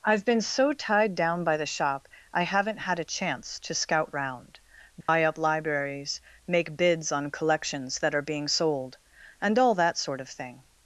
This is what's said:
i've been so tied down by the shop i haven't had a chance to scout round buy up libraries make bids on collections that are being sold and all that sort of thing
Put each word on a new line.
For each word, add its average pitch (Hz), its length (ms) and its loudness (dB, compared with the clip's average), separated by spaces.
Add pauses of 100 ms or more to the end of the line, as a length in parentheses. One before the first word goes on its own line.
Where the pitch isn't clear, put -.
i've 214 220 2
been 233 160 4
so 277 320 2
tied 214 400 2
down 170 300 0
by 160 140 2
the 151 100 -2
shop 139 400 -2 (260)
i 170 80 2
haven't 196 360 0
had 180 220 -2
a 160 40 -4
chance - 560 -6
to - 160 -8
scout 160 360 0
round 135 480 -8 (380)
buy 160 280 2
up 156 120 0
libraries 147 840 -2 (260)
make 170 280 0
bids 165 360 2
on 143 180 -2
collections 151 720 -2
that 151 160 0
are 143 100 0
being 147 220 -4
sold 143 500 -2 (420)
and 214 200 2
all 247 160 6
that 170 240 2
sort 135 200 -4
of 131 100 -12
thing 127 340 -14 (220)